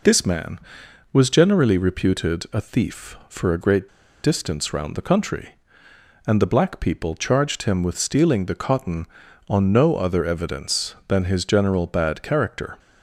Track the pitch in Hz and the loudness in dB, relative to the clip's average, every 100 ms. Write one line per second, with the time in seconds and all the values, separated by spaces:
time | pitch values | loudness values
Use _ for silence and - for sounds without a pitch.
0 | - 226 101 85 80 - - - - - | 4 2 0 -4 -6 -14 -16 -20 -20 -20
1 | _ 139 131 - 180 202 127 92 92 - | _ 2 4 4 4 4 4 2 0 0
2 | 95 92 85 85 - 107 - 127 95 - | 0 0 -2 -4 -4 -6 -2 -2 -2 -6
3 | - - - - 92 85 101 98 95 _ | -18 -20 -18 -4 -2 2 4 2 0 _
4 | _ _ 147 165 - 76 - 76 76 82 | _ _ -2 -2 -4 -6 -6 -6 -6 -8
5 | - 196 - - - _ _ _ - - | 0 0 0 -8 -10 _ _ _ -20 -20
6 | _ _ - 107 95 120 185 - - 82 | _ _ -2 2 2 2 0 -2 -4 -2
7 | 85 82 - 127 143 - - 92 87 - | -6 -6 0 0 0 -4 -2 0 -2 -4
8 | - 135 165 113 87 85 - 131 - 82 | -2 2 2 0 -2 -6 -2 -2 -2 -8
9 | 76 - - - - 101 98 107 160 95 | -8 -16 -20 -20 -2 0 4 4 4 2
10 | 92 90 80 85 85 69 - - - - | 0 0 0 -2 -4 -8 -6 -6 -6 -14
11 | - 98 90 92 - 104 98 92 85 87 | -2 0 2 -2 2 2 4 0 0 -2
12 | 80 76 - 151 104 - - - _ _ | -2 -4 -4 -2 -2 -6 -12 -12 _ _